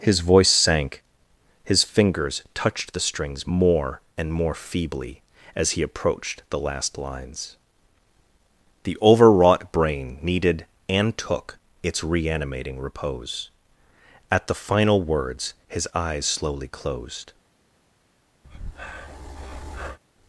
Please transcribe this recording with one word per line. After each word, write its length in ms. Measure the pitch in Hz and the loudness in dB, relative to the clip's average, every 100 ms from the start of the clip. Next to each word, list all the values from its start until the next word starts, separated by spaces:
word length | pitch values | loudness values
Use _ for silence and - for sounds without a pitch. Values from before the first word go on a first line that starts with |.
His 200 | - 92 | 2 2
voice 280 | 85 95 92 | 6 6 8
sank, 540 | - - 80 69 - _ _ _ _ _ _ | 4 2 0 -2 -10 _ _ _ _ _ _
his 200 | - 98 | -2 0
fingers 580 | - - 101 82 71 - - | 2 4 2 2 -4 -6 -10
touched 380 | - 113 - - | -4 -4 -4 -10
the 60 | 90 | -6
strings 460 | - - 73 69 | -6 -6 -8 -8
more 560 | - 90 90 82 67 - _ - | -4 2 4 2 -2 -10 _ -8
and 160 | 80 | -4
more 220 | 82 82 | -2 -2
feebly 680 | 78 - 90 80 69 62 - _ _ - | -4 -6 -6 -6 -8 -10 -14 _ _ -14
as 160 | - 80 | -4 -2
he 120 | - | -2
approached 580 | 73 - 87 - - - _ | -4 -2 -2 -2 -8 -12 _
the 80 | 73 | -6
last 400 | 71 69 - - | -4 -6 -8 -8
lines. 580 | 69 65 65 78 - - _ _ _ _ _ _ _ _ _ _ _ _ | -10 -10 -12 -14 -16 -18 _ _ _ _ _ _ _ _ _ _ _ _
The 140 | 98 82 | -10 4
overwrought 720 | 107 113 117 98 90 90 - | 8 10 10 10 8 6 2
brain 460 | 82 78 71 64 65 | 0 0 0 -8 -8
needed 420 | 82 90 87 82 - _ - | -2 2 2 0 -6 _ -2
and 260 | 95 107 - | 0 0 -4
took 400 | - 71 - - _ _ | -4 -6 -6 -20 _ _
its 200 | 85 - | -6 -4
reanimating 760 | 80 85 78 78 69 65 65 65 | -2 -2 0 -4 -4 -8 -10 -10
repose. 720 | 69 - 73 64 58 - - _ _ _ _ _ - - _ | -10 -8 -8 -8 -10 -12 -14 _ _ _ _ _ -20 -20 _
At 160 | 95 - | -2 -2
the 80 | |
final 480 | 90 - 104 107 101 | -8 0 2 4 2
words 500 | 80 76 64 65 - - _ | 2 -2 -2 -8 -12 -14 _
his 180 | 85 - | -8 -6
eyes 320 | 87 82 76 | -4 -4 -4
slowly 420 | 69 - 78 71 65 | -4 -4 -4 -6 -10
closed. 640 | - - 64 60 - - _ _ _ _ _ _ _ _ _ _ _ - - - - - - - - - - - - - - - - _ _ | -8 -8 -8 -10 -16 -18 _ _ _ _ _ _ _ _ _ _ _ -20 -14 -14 -12 -16 -16 -18 -18 -18 -16 -16 -14 -14 -12 -12 -14 _ _